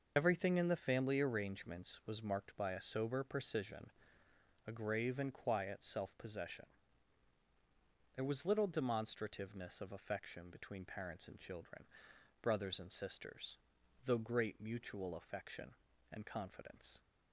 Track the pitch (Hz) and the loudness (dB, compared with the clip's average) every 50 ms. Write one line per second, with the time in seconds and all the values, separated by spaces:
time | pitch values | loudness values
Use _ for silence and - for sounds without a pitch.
0 | _ _ _ 143 151 175 175 165 - 180 180 180 175 175 175 - - - 127 131 | _ _ _ 6 8 8 6 6 4 4 6 6 6 6 4 2 4 4 4 6
1 | 131 135 139 139 143 135 117 107 101 98 98 - - - 85 87 90 - - - | 6 4 4 4 4 4 4 2 2 0 -2 -6 -6 -6 -6 -6 -4 -6 -8 -6
2 | _ - 110 107 110 104 98 98 - - - - 104 95 92 95 - - - 110 | _ -6 -6 -4 0 0 0 0 0 -6 -4 -2 0 0 0 -2 -4 -2 0 0
3 | 110 113 127 135 135 - - 139 - - - 110 95 - - 76 - - _ - | 2 2 0 -2 -2 0 -2 -2 -2 0 -2 -2 -2 -2 -8 -10 -12 -14 _ -20
4 | - - - - - _ - _ _ _ _ _ _ - 117 113 110 107 110 113 | -20 -20 -20 -20 -20 _ -20 _ _ _ _ _ _ -10 -6 -2 0 2 2 2
5 | 117 127 127 135 139 139 127 - - 127 113 101 95 98 101 - - - - 110 | 2 2 0 0 -2 -2 -4 -2 2 2 2 2 2 -2 -4 -6 -6 -4 -2 -2
6 | 98 - - - - 110 101 98 87 82 - - - _ - _ _ _ _ _ | -2 -2 -6 -12 -10 -6 -4 -4 -4 -4 -6 -12 -14 _ -20 _ _ _ _ _
7 | _ _ _ _ _ _ _ _ _ _ _ _ _ _ _ _ _ _ _ _ | _ _ _ _ _ _ _ _ _ _ _ _ _ _ _ _ _ _ _ _
8 | _ _ - - 131 139 143 139 - 175 208 214 208 190 156 165 131 123 117 110 | _ _ -4 -2 0 2 2 2 4 4 6 6 4 4 4 2 4 4 4 2
9 | 110 - - - 110 104 - - 98 95 101 98 90 87 - - 104 92 101 95 | 2 -2 -4 -4 -4 -4 -2 -4 -6 -6 -4 -8 -6 -6 -4 -6 -6 -6 -8 -10
10 | - - 107 98 - - - 87 85 87 87 - - - 101 95 90 - - 101 | -2 -2 -2 -2 -2 -8 -10 -10 -10 -10 -12 -12 -10 -8 -6 -8 -6 -6 -6 -6
11 | 95 87 80 87 - - - - - - 92 85 - - - - - _ - - | -6 -6 -6 -8 -10 -12 -12 -12 -8 -8 -8 -8 -8 -10 -14 -14 -14 _ -20 -20
12 | - - - - - - _ _ - 117 110 101 101 95 90 - 87 90 - - | -20 -20 -20 -20 -20 -20 _ _ 4 4 4 4 2 -2 -2 -4 -4 -4 -4 -4
13 | 98 95 - - - - - - - - - _ _ _ _ _ _ _ _ - | -2 -4 -4 -6 -8 -10 -8 -8 -10 -10 -10 _ _ _ _ _ _ _ _ -8
14 | - 131 123 113 113 107 120 120 113 107 - - 107 110 117 120 - - - 101 | 2 4 4 4 4 2 4 4 4 2 -2 -6 -4 -4 -4 -4 -4 -6 -4 -2
15 | 95 90 82 82 - - - 95 - - - - - - 127 _ _ _ _ _ | -2 -2 -2 -4 -6 -6 -6 -6 -6 -6 -8 -8 -10 -10 -14 _ _ _ _ _
16 | _ _ - 110 104 - - 110 98 92 - - - - - - - - - - | _ _ -8 -8 -8 -4 -4 -6 -6 -4 -8 -12 -12 -12 -14 -12 -12 -12 -12 -12
17 | _ _ _ _ _ _ | _ _ _ _ _ _